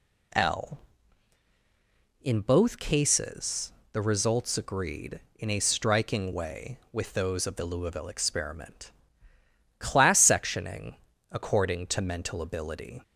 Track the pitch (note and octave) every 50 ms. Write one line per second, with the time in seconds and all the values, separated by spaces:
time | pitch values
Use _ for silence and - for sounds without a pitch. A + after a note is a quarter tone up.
0 | _ _ _ _ _ _ - A2+ F#2+ D#2+ - - - - D3 - - _ _ _
1 | _ _ _ _ _ _ _ _ _ _ _ _ _ _ _ _ _ _ _ _
2 | _ _ _ _ - C3+ A#2 G#2+ G2+ - B2+ E3+ A3+ A#3+ - - - - - D3
3 | D3 - - - - - - - - - - - - - - - _ _ - A2
4 | G2+ A2 G#2+ G2 - A2+ A2+ A#2+ - - - A#2 G#2 - G2+ F#2+ F#2 D#2+ D2 C#2+
5 | - - - - - _ _ - A#2 A2 G#2 G2+ - - - - - A#2 G#2 A2
6 | A2+ - - G#2+ F#2+ F#2 E2+ E2+ E2+ D#2+ - - A#2+ C3 B2+ - - _ - A2+
7 | F#2+ - - A2 F#2 F#2+ F#2 F2+ - G2 F2 - F2 F2 F2 F2 F2 E2+ E2 D#2
8 | D#2+ F2 - - - - - F2 D#2 D2 D#2 E2 C2 - - _ - - _ _
9 | _ _ _ _ - - - _ _ _ _ _ _ _ _ _ - - - C#3
10 | C3 E3 G3 - - - G2 F2 - - - - F#2+ F#2 G2 G2+ G#2 A2+ - -
11 | _ _ _ _ _ _ - - - - - G#2 F#2+ F#2 F2+ F2 F2+ - - -
12 | G2 F2+ F2 E2+ F2+ - - E2+ D#2+ E2 - E2 D#2 D#2 D#2 - - B1 - B2
13 | - _ _